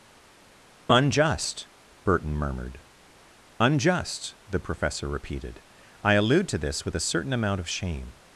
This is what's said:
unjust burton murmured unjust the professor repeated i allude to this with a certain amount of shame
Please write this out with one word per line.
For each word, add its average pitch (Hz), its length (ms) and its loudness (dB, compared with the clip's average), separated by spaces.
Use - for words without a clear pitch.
unjust 135 760 2
burton 78 320 2
murmured 65 460 -4
unjust 151 760 2
the 92 100 -2
professor - 480 -4
repeated 69 540 -8
i 104 120 6
allude 123 340 4
to 98 100 -2
this 71 260 -4
with 87 120 -4
a 85 100 -2
certain 156 300 -2
amount 104 260 0
of 87 80 -8
shame 69 500 -6